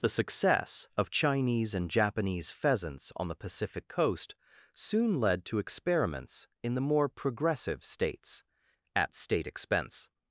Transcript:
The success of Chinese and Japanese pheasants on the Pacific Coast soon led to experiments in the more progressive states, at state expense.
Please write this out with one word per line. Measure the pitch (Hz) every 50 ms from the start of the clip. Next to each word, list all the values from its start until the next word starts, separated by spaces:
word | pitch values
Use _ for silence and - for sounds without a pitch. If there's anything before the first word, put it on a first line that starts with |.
The | - 110
success | - - 110 - - - - 190 139 - - - - - - _ _
of | - - -
Chinese | - - - 147 139 139 131 123 120 117 113 107 101
and | 95 87
Japanese | 85 - 113 107 104 - 113 98 95 92 87 82 -
pheasants | - - - 147 131 101 90 80 69 69 - - -
on | - 90
the | 85 80
Pacific | _ - 95 - - 107 - - 90 -
Coast | _ - - 165 123 90 - - - - _ _ _ - - - _ _
soon | - - - - 220 233 226 196 139
led | 113 98 90 90 -
to | - - 107
experiments | 98 - - - _ 175 175 165 120 90 76 65 64 - - - - _ _ _ -
in | 117 123
the | 127
more | 135 143 151 151 147
progressive | 135 _ - - 139 120 117 147 165 156 - - - 76 - -
states, | - - - 95 78 - _ - - - - _ _ _ _ _ _ _ _ _ _ _
at | 98 82 - -
state | - - - 107 85 73
expense. | 71 _ - - _ 104 87 65 58 - - - - _ _ _ _